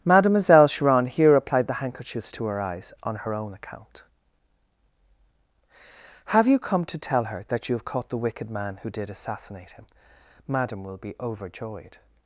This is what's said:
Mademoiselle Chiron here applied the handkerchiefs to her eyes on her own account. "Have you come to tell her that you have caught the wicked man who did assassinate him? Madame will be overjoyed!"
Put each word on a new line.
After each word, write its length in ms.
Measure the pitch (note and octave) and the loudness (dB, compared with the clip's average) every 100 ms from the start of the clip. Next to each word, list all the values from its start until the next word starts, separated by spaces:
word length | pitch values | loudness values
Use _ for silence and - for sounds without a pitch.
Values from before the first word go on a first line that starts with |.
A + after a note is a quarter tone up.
Mademoiselle 640 | F3 F#3 G3 G#3 F#3+ D#3+ D3 | 6 6 6 2 8 8 8
Chiron 380 | - C#3+ B2+ | 4 2 2
here 300 | B2 - D#3 | 0 4 6
applied 320 | C#3+ - C3 B2 | 6 4 0 0
the 80 | |
handkerchiefs 560 | B2 C3 - B2+ A#2 - | -4 -8 -10 -10 -10 -10
to 120 | - | -6
her 140 | A2 G2+ | -4 -4
eyes 320 | G2 F2+ - - | -4 -6 -12 -10
on 140 | - G#2+ | -8 -6
her 160 | A2 | -6
own 200 | G#2+ G#2+ | -6 -8
account. 500 | F#2+ - - A2 - _ _ _ _ _ _ _ _ _ _ _ _ _ _ _ _ _ - - - - - | -12 -18 -18 -20 -20 _ _ _ _ _ _ _ _ _ _ _ _ _ _ _ _ _ -20 -20 -20 -20 -20
"Have 220 | - A3 A3+ | 0 2 4
you 100 | C4+ | 2
come 280 | - F#3 | 2 -2
to 120 | E3+ D#3 | -2 -8
tell 280 | - C3 | -2 -2
her 180 | A2 G2 - | -2 -10 -6
that 200 | A#2+ - | -6 -2
you 60 | |
have 100 | A#2+ | -4
caught 240 | - C3 - | -4 -8 -6
the 80 | A#2+ | -6
wicked 320 | A#2 - A2 | -6 -6 -10
man 300 | G#2+ G2+ F#2+ | -8 -8 -8
who 60 | A2+ | -10
did 200 | G#2+ G2+ | -8 -8
assassinate 640 | G2 - G#2 - G2 F2+ | -8 -8 -10 -12 -16 -18
him? 140 | - - _ _ _ _ _ - | -20 -20 _ _ _ _ _ -6
Madame 360 | C3+ B2 G2+ | -4 -4 -6
will 140 | F#2+ F#2+ | -12 -12
be 160 | G#2 - | -14 -10
overjoyed!" 800 | B2 G2+ F#2+ - A2+ G2+ - - _ _ | -10 -8 -12 -12 -12 -12 -16 -20 _ _